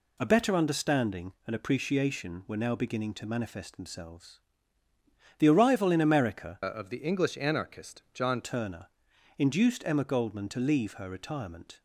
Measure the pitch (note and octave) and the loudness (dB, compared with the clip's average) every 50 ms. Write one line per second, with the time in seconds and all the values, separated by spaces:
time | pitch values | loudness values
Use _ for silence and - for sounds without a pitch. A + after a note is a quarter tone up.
0 | _ _ _ _ B2+ - A3 A3+ - - F#3+ F3 D#3+ D3+ C#3+ - - - D3 C3+ | _ _ _ _ 2 4 4 4 4 2 2 2 2 2 0 -2 0 2 2 2
1 | A#2+ G#2+ F#2+ F2+ E2+ F#2 - _ _ - A2+ A2 - - C#3 B2+ - - C#3 C#3 | 2 0 -2 -4 -8 -10 -14 _ _ -6 -6 -4 0 0 0 0 0 0 0 0
2 | C3+ C#3 C#3 - - F2+ E2+ F2+ F#2+ - G#2+ G#2+ A#2 A#2+ A#2+ A2+ A#2 G#2+ - A2 | 0 0 -2 -4 -8 -10 -10 -10 -8 -6 -4 -2 0 0 0 -2 -2 -4 -2 -4
3 | G#2+ G#2+ G2+ - A2 G#2 A2+ A#2+ A#2 - - G#2+ F2+ - - - F#2 - - - | -4 -4 -6 -8 -8 -4 -4 -4 -4 -6 -8 -12 -12 -12 -14 -14 -14 -12 -12 -12
4 | E2+ E2 E2+ E2+ - - - _ _ _ _ _ _ _ _ _ _ _ _ _ | -12 -14 -14 -18 -20 -20 -20 _ _ _ _ _ _ _ _ _ _ _ _ _
5 | _ _ _ _ _ - _ _ D#3 D3+ D3+ F#3 A#3 C4 C4 G#3 G3+ F3+ F3 E3 | _ _ _ _ _ -20 _ _ 6 8 8 8 8 6 6 4 4 2 4 4
6 | D#3 D3+ D#3 D3 B2+ G#2+ - - - E2 F2 - F#2+ F#2+ G2 A2 G2+ - B2 B2 | 4 6 6 4 4 2 -2 -6 -12 -14 -10 -8 -8 -6 -6 -8 -8 -8 -10 -6
7 | B2+ D#3 G3 F#3 E3+ B2 - - C#3 D3 D#3 B2+ F2+ - - - - - - - | -4 -4 0 0 0 0 0 -2 -2 0 0 -2 -4 -6 -12 -18 -16 -16 -18 -20
8 | _ _ _ - B2+ B2+ B2+ A#2 - - - B2 A2 G2 F2 E2 - _ _ _ | _ _ _ -4 -2 -2 -2 -2 -4 -4 -4 -4 -4 -4 -8 -10 -16 _ _ _
9 | _ _ _ _ _ _ _ - D3 C#3 C3+ F3+ A#3 B3 A#3 - - - D3+ D3 | _ _ _ _ _ _ _ 2 2 2 4 4 4 4 2 0 -4 -2 0 0
10 | C3 - C3+ B2 A#2+ G#2+ - G2+ G2+ G2 - B2 B2 C#3 D#3 C3+ A2 G2 - - | 0 0 0 0 0 -2 -4 -6 -8 -6 -4 -2 0 2 2 2 0 -2 -6 -10
11 | G2 F#2 F#2 F#2 - - D#3 C#3+ A2+ F2 E2+ E2+ - - - _ | -10 -10 -10 -10 -10 -8 -8 -8 -8 -10 -12 -14 -16 -20 -20 _